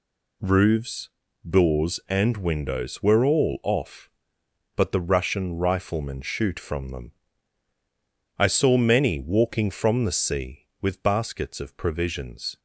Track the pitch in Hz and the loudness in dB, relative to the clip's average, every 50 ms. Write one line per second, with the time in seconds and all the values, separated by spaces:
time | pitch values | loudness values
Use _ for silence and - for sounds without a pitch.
0 | _ _ _ _ _ _ _ _ 101 95 95 95 101 107 110 113 117 - - - | _ _ _ _ _ _ _ _ 0 4 6 6 6 6 4 2 -2 -8 -12 -14
1 | - _ _ _ _ _ _ _ - 85 80 95 90 80 76 76 80 85 - - | -14 _ _ _ _ _ _ _ -10 2 4 6 6 6 4 2 0 -2 -4 -8
2 | _ _ 95 98 101 117 117 107 92 87 80 76 71 67 65 65 62 62 - - | _ _ 0 0 2 0 0 -2 -2 -2 -2 -2 -2 -4 -4 -4 -6 -6 -8 -2
3 | - 101 110 113 127 139 156 160 123 80 67 - - 98 104 85 67 - - - | 2 4 4 4 4 2 2 2 0 0 -2 -2 -2 -2 -2 -2 -2 -6 -14 -20
4 | - _ _ _ _ _ _ _ _ _ _ _ _ _ _ - 98 - - 95 | -20 _ _ _ _ _ _ _ _ _ _ _ _ _ _ -2 0 0 0 -4
5 | 87 87 95 90 - - - 101 92 90 85 82 87 90 92 90 - - 85 80 | 0 2 0 0 2 -2 -4 -4 -4 -4 -2 0 0 0 0 0 -2 -4 -6 -4
6 | 71 69 67 67 69 - - - 113 101 85 - - - 76 71 67 65 65 64 | -4 -6 -8 -8 -8 -8 -4 -2 -2 -2 -2 -6 -8 -6 -6 -6 -6 -8 -10 -12
7 | 60 60 _ _ _ _ _ _ _ _ _ _ _ _ _ _ _ _ _ _ | -12 -14 _ _ _ _ _ _ _ _ _ _ _ _ _ _ _ _ _ _
8 | _ _ _ _ _ _ _ - 101 98 - - - 131 127 123 120 113 117 131 | _ _ _ _ _ _ _ 0 0 0 2 2 2 4 4 4 4 4 4 4
9 | 147 113 82 69 67 78 92 110 117 - - 117 107 101 - - - 110 113 127 | 4 0 -2 -2 -4 0 2 2 2 2 0 -2 -2 -2 -2 0 0 0 2 2
10 | 120 92 - - - - 76 69 65 64 65 _ _ _ _ _ - 98 90 _ | -2 -2 -2 -4 -4 -2 -4 -4 -4 -8 -12 _ _ _ _ _ -4 -4 -4 _
11 | _ 101 101 110 113 - - - 76 - - - 82 71 _ - - 87 76 85 | _ 0 0 0 -2 -4 -6 -8 -8 -8 -6 -10 -10 -10 _ -4 -4 -4 -2 -2
12 | 87 87 - - 67 62 57 - - - - _ | -4 -4 -4 -8 -10 -12 -12 -10 -10 -12 -10 _